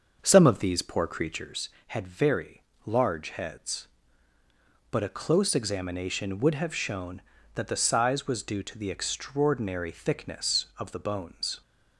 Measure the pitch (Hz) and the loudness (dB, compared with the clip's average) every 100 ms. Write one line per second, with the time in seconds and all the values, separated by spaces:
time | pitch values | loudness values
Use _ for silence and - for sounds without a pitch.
0 | _ _ - 190 156 98 98 87 - 98 | _ _ 8 10 10 6 0 -2 -2 -2
1 | 85 - 80 - - - - - _ 117 | -2 0 -2 -2 -8 -10 -12 -16 _ -8
2 | 92 90 147 107 73 - _ _ - 113 | -8 2 2 2 -2 -18 _ _ -2 2
3 | 120 80 - - 85 - - - - _ | 2 0 -8 -8 -8 -10 -10 -10 -12 _
4 | _ _ _ _ _ _ _ _ _ 117 | _ _ _ _ _ _ _ _ _ -2
5 | 101 - - 170 185 143 104 98 92 87 | -2 -6 2 4 4 2 0 -4 -4 -4
6 | 92 - 98 98 139 143 165 - - 98 | -4 -4 -4 0 0 0 -4 -4 -6 -6
7 | 87 90 _ _ _ - - 110 - 120 | -8 -12 _ _ _ -8 -6 -2 2 4
8 | 120 139 - 113 - 101 95 107 101 87 | 2 0 -2 -6 -4 -6 -6 -8 -6 -4
9 | - - - 139 147 131 101 90 85 - | -6 -6 -6 0 2 2 -2 -2 -6 -4
10 | - 147 - - - - - - 107 90 | -4 -4 -6 -6 -2 -2 -2 -10 -8 -6
11 | 104 104 85 - - - _ _ _ | -4 -4 -6 -8 -8 -8 _ _ _